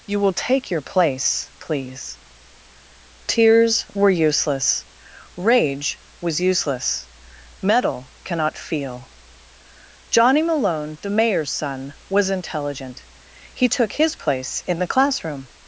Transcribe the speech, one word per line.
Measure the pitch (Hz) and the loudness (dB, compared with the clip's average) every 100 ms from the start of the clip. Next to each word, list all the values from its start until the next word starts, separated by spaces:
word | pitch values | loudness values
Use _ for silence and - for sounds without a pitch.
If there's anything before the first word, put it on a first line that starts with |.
| - | -2
"You | 202 | 0
will | 202 | 0
take | 185 - 262 - | 0 0 0 2
your | 165 | -4
place, | - 185 165 135 - - - - | 0 2 2 2 -4 -4 -8 -16
please." | - 147 131 131 - - - - - - - - - - - - - | -4 -4 -4 -10 -14 -16 -20 -20 -20 -20 -20 -20 -20 -20 -20 -14 -4
Tears | - 226 226 226 220 - | 4 6 6 4 0 -4
were | 202 196 | 2 2
useless. | 175 156 147 - 139 - - - - - - - | 4 2 2 -2 -2 -2 -4 -8 -20 -20 -20 -18
Rage | - 190 240 147 139 143 - - - | -4 2 2 2 -2 -6 -8 -18 -6
was | 170 160 | -4 0
useless. | 180 180 156 127 - - - - - - - - | 0 0 -2 -4 -4 -6 -10 -20 -20 -20 -20 -4
Metal | 190 233 202 127 131 - | 2 2 0 -4 -12 -20
cannot | - 165 156 - | -6 -2 -2 -4
feel. | - 151 135 123 127 - - - - - - - - - - | -6 -6 -4 -8 -14 -20 -20 -20 -20 -20 -20 -20 -20 -20 -2
Johnny | 233 240 285 | 4 4 4
Malone, | 330 311 208 160 151 156 | 2 0 0 -2 -6 -8
the | 202 | -2
Mayor's | 208 226 185 147 | 2 2 0 -2
son, | - 143 131 135 - - | -4 -4 -6 -10 -14 0
was | 196 190 | 0 2
intelligent. | 190 - 151 147 139 131 123 - - - - - | -2 -4 -4 -4 -6 -10 -12 -20 -20 -20 -20 -20
He | - 247 | -2 0
took | - 214 | 2 0
his | - 320 | 2 0
place | - - 131 131 - - | 0 -2 -2 -4 -8 -4
in | 170 | -2
the | 180 | 0
classroom. | - 285 254 165 143 135 - | 2 2 0 -6 -8 -12 -20